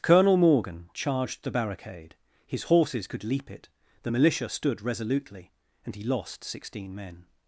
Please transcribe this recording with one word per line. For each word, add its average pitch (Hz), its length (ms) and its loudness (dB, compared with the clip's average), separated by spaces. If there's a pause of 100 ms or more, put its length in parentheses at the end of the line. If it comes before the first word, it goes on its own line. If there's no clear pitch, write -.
Colonel 190 340 6
Morgan 107 600 2
charged 131 480 -4
the 127 80 -4
barricade, 98 640 -6 (320)
his 123 160 -6
horses 156 420 2
could 98 180 -8
leap 120 280 -4
it, - 180 -18 (320)
the 120 100 -4
militia 123 400 2
stood - 320 -2
resolutely, 110 720 -6 (340)
and - 120 -10
he 104 80 -12
lost 117 400 -6
sixteen 95 500 -12
men. 90 300 -14 (220)